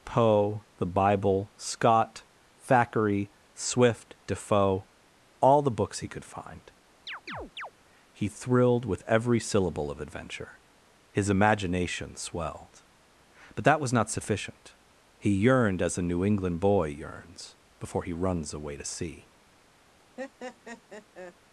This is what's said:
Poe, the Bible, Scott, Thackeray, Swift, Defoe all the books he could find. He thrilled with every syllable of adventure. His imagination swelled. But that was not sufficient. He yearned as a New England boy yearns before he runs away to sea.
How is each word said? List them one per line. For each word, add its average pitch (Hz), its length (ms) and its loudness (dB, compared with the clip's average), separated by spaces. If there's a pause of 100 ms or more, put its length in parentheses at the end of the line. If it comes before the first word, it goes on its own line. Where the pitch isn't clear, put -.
Poe, 107 600 2 (120)
the - 80 -4
Bible, 98 720 2
Scott, - 680 0 (320)
Thackeray, 107 760 2 (220)
Swift, - 640 0 (120)
Defoe 98 600 0 (540)
all 139 220 6
the 139 80 2
books 104 300 -4
he - 60 -10
could - 180 -14
find. - 460 -18 (1400)
He 104 200 -6
thrilled 123 560 2
with 95 200 -6
every 113 360 2
syllable 78 500 -2
of 71 80 -12
adventure. - 600 -14 (500)
His 101 180 0
imagination 95 880 0
swelled. - 680 -10 (720)
But 110 80 -6
that 151 160 4
was 123 120 -2
not 113 160 2
sufficient. - 680 -6 (420)
He 104 140 0
yearned 104 500 4
as 87 160 -2
a 95 40 -2
New 87 220 0
England 92 360 0
boy 95 300 2
yearns 80 680 -16 (240)
before - 240 -6
he 90 80 -8
runs 85 420 -4
away 73 240 -10
to - 80 -16
sea. - 460 -10 (2250)